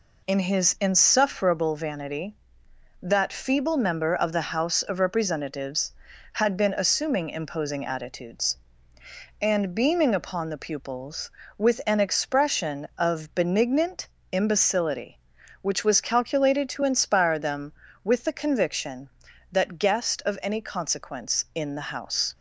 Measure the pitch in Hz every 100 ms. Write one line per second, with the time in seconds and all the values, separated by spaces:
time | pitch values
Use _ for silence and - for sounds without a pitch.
0 | _ _ - 196 180 196 180 - 190 185
1 | - 247 269 - 185 160 160 151 156 147
2 | 143 143 196 - _ - - - - -
3 | 175 202 190 - - 277 269 311 202 165
4 | 160 175 165 165 151 160 165 - - 185
5 | 185 226 202 156 139 139 135 156 - -
6 | - - - - 214 185 202 185 185 -
7 | 302 220 160 - 156 165 147 143 135 131
8 | 123 - 117 117 - - _ _ _ -
9 | - - - _ 208 208 190 180 269 349
10 | 285 190 - 180 160 151 - 147 - 127
11 | 131 - - - - - 220 233 - 214
12 | 202 - - 262 285 - 160 143 151 -
13 | 170 165 156 - 175 196 240 277 349 370
14 | - _ _ 185 208 208 - 185 165 127
15 | 113 - _ _ - - 196 190 214 202
16 | - 233 240 277 269 269 269 - 277 254
17 | - 196 170 156 151 143 143 - - -
18 | 190 240 - - 302 254 160 - 147 127
19 | 135 _ - - _ 190 - 165 196 220
20 | - - - 202 202 220 220 180 170 -
21 | - 135 - - - 165 147 143 143 139
22 | - - - -